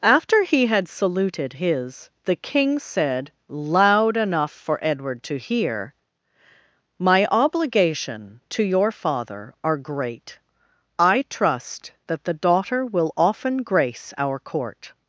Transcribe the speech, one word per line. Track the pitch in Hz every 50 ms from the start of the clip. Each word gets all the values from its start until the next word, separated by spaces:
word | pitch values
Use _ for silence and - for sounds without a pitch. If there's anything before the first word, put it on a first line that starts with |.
| -
After | 208 247 320 - - 440 427 381
he | - - 269 247
had | 226 220 202 185
saluted | - - - 208 185 180 190 196 190 - - 143 127 131
his, | 135 180 180 160 131 123 127 131 - - _ _ _ _
the | 185 180
king | - - - - 285 277 277 285 285
said, | - - - 190 160 139 127 127 135 - _ _ _ _
loud | 135 147 147 151 165 185 196 202 202 214 220 220 220
enough | 226 220 196 180 160 147 151
for | - - - - 151 -
Edward | - 156 147 135 135 139 127 117 -
to | - 147 135
hear, | 117 - 233 240 202 135 113 107 113 131 _ _ _ _ _ _ _ _ _ _ _ _ _ _ _ _ _ _ _ _ _ _
"My | 180 185 185 190 202 -
obligation | - 226 262 311 - 330 330 254 - 220 185 165 156 - - - 117 107 107 98 104 117 _ _
to | - -
your | 214 190 185 185 196 220
father | 214 - - 170 143 123 117 - 101 101 104 - _ _
are | - 160 160
great. | 143 131 - 147 139 131 120 117 - _ - - _ _ _ _ _ _ _ _ _ _ _ _ -
I | 170 180 196 254 277 _
trust | - - 214 165 131 120 - - - - - - _ _ _
that | - 160 - _
the | 175 170
daughter | 151 - 175 175 185 190 - 254 254 262
will | 240 202 180 160 156 -
often | - 165 190 214 - - 262 262 262
grace | 240 - 196 175 143 123 117 - - - -
our | - 143 139 135 135
court." | _ - - 151 123 110 - _ - - - _ _